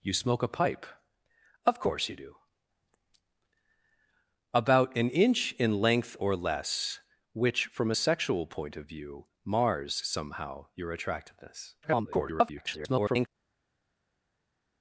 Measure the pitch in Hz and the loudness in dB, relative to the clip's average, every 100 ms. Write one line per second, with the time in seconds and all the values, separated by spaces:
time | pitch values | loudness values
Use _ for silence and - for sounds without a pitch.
0 | 98 92 123 120 123 - 160 67 - - | -2 -2 0 0 0 0 0 0 -14 -20
1 | _ _ _ _ _ _ - 233 95 76 | _ _ _ _ _ _ 0 2 -2 -2
2 | - - 67 - _ _ _ _ _ _ | -6 -6 -14 -18 _ _ _ _ _ _
3 | _ _ _ _ _ _ _ _ _ _ | _ _ _ _ _ _ _ _ _ _
4 | _ _ _ _ _ 120 113 131 127 120 | _ _ _ _ _ 0 6 6 6 2
5 | 120 156 233 240 - - 117 104 113 120 | 0 4 4 4 -2 0 2 4 4 4
6 | 117 - 98 92 87 73 - - - - | 0 -2 0 0 0 -2 -4 -6 -6 -10
7 | _ _ _ 113 120 - - - 113 110 | _ _ _ 0 0 0 -4 -2 0 2
8 | - 165 - 95 78 - 76 76 73 78 | 0 0 0 -2 -4 -6 -8 -10 -12 -12
9 | 73 71 - _ 95 107 120 73 71 - | -12 -14 -18 _ -2 2 2 0 -4 -6
10 | - - 76 65 71 69 71 - 85 82 | -4 -6 -6 -8 -10 -10 -14 -10 -8 -6
11 | - 80 - _ - - - _ - 127 | -6 -6 -8 _ -20 -18 -20 _ 0 0
12 | 104 92 69 80 - 73 - 78 78 127 | 2 -2 -2 2 2 2 -8 -8 -2 0
13 | 104 123 123 _ _ _ _ _ _ _ | 2 2 0 _ _ _ _ _ _ _
14 | _ _ _ _ _ _ _ _ | _ _ _ _ _ _ _ _